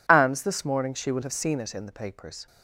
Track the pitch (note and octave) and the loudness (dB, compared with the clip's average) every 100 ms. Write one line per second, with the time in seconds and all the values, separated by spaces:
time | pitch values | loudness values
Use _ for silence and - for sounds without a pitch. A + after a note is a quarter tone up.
0 | - D#3+ C3 C3+ G3+ F#3 D3 C3+ C3 C3 | 8 8 8 2 -4 -4 -2 -2 -4 -6
1 | - B2+ C3 - E3 C#3+ A2 F#2+ G2+ - | -4 -4 -4 -4 -2 -4 -4 -10 -12 -10
2 | G#2 - D#2+ - - _ | -12 -12 -16 -16 -18 _